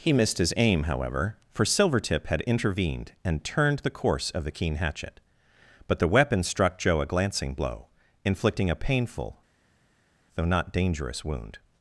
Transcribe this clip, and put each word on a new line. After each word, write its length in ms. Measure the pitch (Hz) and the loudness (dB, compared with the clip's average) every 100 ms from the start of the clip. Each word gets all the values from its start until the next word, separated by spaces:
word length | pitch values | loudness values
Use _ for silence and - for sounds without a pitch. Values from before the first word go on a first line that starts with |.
He 120 | 165 | 4
missed 260 | 135 110 - | 4 2 2
his 120 | 87 - | 0 2
aim, 280 | 117 87 | 2 2
however, 520 | 71 65 64 67 92 - _ | 0 -4 -4 -2 -4 -6 _
for 100 | - | -2
Silvertip 640 | 110 - 202 123 - 78 | 0 4 4 2 0 -4
had 160 | - 80 | 0 -2
intervened 680 | - 117 107 95 87 62 60 _ | 0 0 0 0 -2 -4 -10 _
and 200 | 92 78 | -2 -2
turned 360 | - - 147 143 | -2 0 0 0
the 120 | 139 | -4
course 400 | - 117 80 - | -2 0 0 -2
of 140 | 82 | -6
the 60 | 76 | -6
keen 260 | - 85 76 | -4 -2 0
hatchet. 420 | 82 - - - _ _ _ _ _ _ - | -4 -6 -14 -16 _ _ _ _ _ _ -4
But 120 | 95 | 0
the 80 | 82 | 4
weapon 340 | 113 143 98 | 4 4 0
struck 380 | 87 - 92 - | 0 2 0 2
Joe 220 | 95 80 | 0 2
a 40 | |
glancing 480 | 69 90 98 - 67 | 0 0 0 -2 -6
blow, 320 | 67 67 55 - _ _ _ | -4 -6 -6 -16 _ _ _
inflicting 420 | 98 95 110 - 90 | -2 2 0 2 -2
a 80 | |
painful, 600 | 80 - 131 117 - 55 - _ _ _ _ _ _ _ _ _ - | 0 0 0 -2 -6 -10 -12 _ _ _ _ _ _ _ _ _ -2
though 80 | |
not 280 | 85 90 80 | 0 0 0
dangerous 520 | 87 92 80 64 60 | 0 0 0 -6 -8
wound. 340 | 80 69 53 - _ _ | -8 -8 -8 -18 _ _